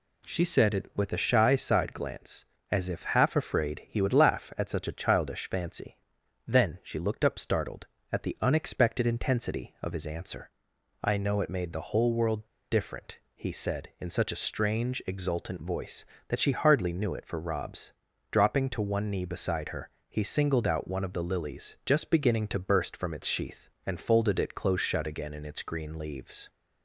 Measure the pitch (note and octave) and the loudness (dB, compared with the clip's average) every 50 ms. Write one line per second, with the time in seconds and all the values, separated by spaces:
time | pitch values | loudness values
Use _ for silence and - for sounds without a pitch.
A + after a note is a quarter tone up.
0 | _ _ _ _ - - - - F3 - - C#3 A2+ G#2+ G#2 G2 - - _ - | _ _ _ _ -14 -6 0 0 2 4 6 4 4 4 4 0 -4 -4 _ -2
1 | G2+ - - E2+ - - - A2+ A2 A#2+ C#3 B2+ - - A2+ F#2 D#2+ - - - | -2 0 0 -2 0 2 4 6 6 6 4 2 2 2 2 2 2 0 -4 -6
2 | D#2 C2+ - - _ - - - - _ _ _ _ _ - F#2+ F2 F2+ E2+ - | -6 -6 -6 -8 _ -10 -10 -10 -12 _ _ _ _ _ 0 0 0 -2 -4 -4
3 | - - - B2 C3+ - - D3 - - - E2+ D#2 D2 D2+ - - _ - G#2+ | -4 0 4 4 4 4 2 -2 -2 2 0 0 0 0 -4 -8 -12 _ 0 2
4 | F#2+ F#2+ - C#3 D3+ A#2+ - - - - - - G2+ - - F#2 - - - - | 2 4 6 6 6 6 4 0 -10 -10 -4 -4 -4 -2 -2 -2 -2 -4 -6 -2
5 | - - G#2 F2+ D#2+ C#2+ C2+ - - - - F#2 F2+ E2+ - - - - _ _ | 0 2 2 2 2 -2 -4 -8 -6 -4 -4 -4 -4 -4 -8 -10 -12 -12 _ _
6 | _ _ _ _ _ _ _ _ _ - A2+ B2+ A2 E2+ D#2 - _ - - D#2 | _ _ _ _ _ _ _ _ _ 2 4 4 4 4 -2 -10 _ -6 -6 -2
7 | E2+ G2 A2 _ - C#3+ - - - _ G2 E2 D2+ - - - - _ _ _ | 0 -2 0 _ 0 0 2 0 -2 _ 0 0 0 -4 -8 -12 -16 _ _ _
8 | _ _ - - - F2+ - _ - B2 D3 D#3 - - - - B2 A2+ - - | _ _ -6 -2 -2 -4 -2 _ 2 2 2 2 0 -4 2 2 2 2 4 0
9 | A#2 A#2+ A#2 A#2 - - B2+ A#2 - - - C#2 - - _ _ - E2+ F2 D#2+ | 0 0 0 0 0 0 0 0 0 -2 -4 -4 -8 -8 _ _ -6 -4 -4 -4
10 | D2+ D#2 D#2 E2 E2+ - - B1+ - - _ _ _ _ _ _ _ _ _ _ | -4 -4 -6 -6 -6 -6 -6 -8 -8 -14 _ _ _ _ _ _ _ _ _ _
11 | - G#2+ G#2 G2+ G2+ G2+ G#2 G#2 F#2 - F#2 F#2 F2+ E2+ D#2+ D#2+ - - - A2 | -2 -2 0 0 0 0 0 0 0 -2 -2 -4 -4 -2 -4 -6 -6 0 0 2
12 | A#2+ A#2+ A#2 A#2 A2+ A2+ A2 G#2+ - _ _ _ _ _ - G#2+ - - - - | 2 2 2 2 0 0 0 -4 -6 _ _ _ _ _ 0 0 0 -2 -12 -12
13 | _ - - - _ _ _ _ - F#2+ E2+ - - F#2+ D#2+ C#2+ - - _ _ | _ -14 -18 -18 _ _ _ _ -6 -4 -2 0 -2 -2 -2 -4 -8 -12 _ _
14 | F2 F2 - - A2 - - - - - - - G#2+ G#2 G#2+ A2+ A#2+ B2+ B2+ - | -4 -2 0 0 0 0 -2 -2 -2 -2 0 0 0 0 0 0 -2 -2 -4 -4
15 | - - F#2+ F#2+ F2+ F2+ E2+ E2+ _ - F#2 E2+ D#2 F2+ F2 D#2 C2+ - - - | -4 -6 -6 -2 -2 -2 -2 -2 _ -6 -8 -6 -4 -4 -4 -4 -4 -6 -8 -10
16 | - - - - _ _ B2 - - C#3+ B2 - - D3+ D3+ A#2+ F2+ F2 E2+ F2+ | -10 -14 -20 -20 _ _ -2 0 2 0 0 2 4 4 4 4 2 -2 -2 -2
17 | G#2 F#2 D2+ B1 - - - D#2+ D#2+ E2+ D#2 C#2+ B1+ G#1 - - - - _ _ | -2 -2 -4 -6 -6 -6 -6 -6 -4 -4 -4 -4 -6 -6 -8 -10 -12 -14 _ _
18 | _ _ _ _ _ _ - A2 G2+ G#2+ - C#3 C3+ C3 - - G#2 G2 G2+ G2+ | _ _ _ _ _ _ 4 4 4 4 4 0 0 0 -2 -2 -2 0 0 -2
19 | G#2 G#2 G2 F#2+ F2+ F2 F2 - - - E2+ D#2+ D2+ - - C#2+ - - _ _ | 0 -2 -2 -2 -2 -2 0 0 0 0 0 -2 -4 -6 -6 -8 -10 -10 _ _
20 | _ _ - A2 G2+ - - - D3 D3 C3+ B2 G#2+ F#2 D#2+ D2+ - - F#2 F#2+ | _ _ -2 0 0 2 2 4 4 4 4 4 4 2 0 0 -2 -2 -2 -2
21 | F#2+ F2+ F#2+ F2+ E2+ F2 F#2 F2+ D#2 D2 C2 - - - - _ _ - C3+ D#3+ | -2 -2 -2 -2 -2 0 0 -2 -2 -4 -6 -8 -10 -12 -12 _ _ 2 2 2
22 | - _ - D#3 C3+ B2 A#2 A2 A2 - - F#2+ F2+ - G2+ F#2 - - - - | 4 _ 2 4 4 4 4 4 0 0 -2 -4 2 4 4 4 4 2 -4 -4
23 | - E2+ D#2+ - - - - - D#2+ - - - - _ _ _ _ G2 F#2 F2 | -6 -4 -4 -4 -2 -2 -2 -2 -4 -6 -8 -16 -20 _ _ _ _ -6 -6 -4
24 | - - A2+ A2+ A2+ G#2+ F#2 F2+ D#2 - - - - G2 F#2 F2 - - - E2 | 2 4 4 4 4 4 2 2 0 -2 -4 -2 2 2 2 2 0 0 0 -2
25 | D#2 D#2+ D2+ D2+ D2 D2 D2+ D2+ D2 D2+ D2+ - - - E2+ D#2+ D#2 D2+ D#2+ D#2+ | -2 -2 -4 -6 -6 -6 -6 -8 -8 -6 -6 -6 -4 -4 -6 -4 -4 -6 -6 -6
26 | D#2 D#2 C#2+ C2 A#1+ - - - - - _ _ _ _ _ _ | -6 -6 -6 -8 -10 -8 -10 -10 -10 -10 _ _ _ _ _ _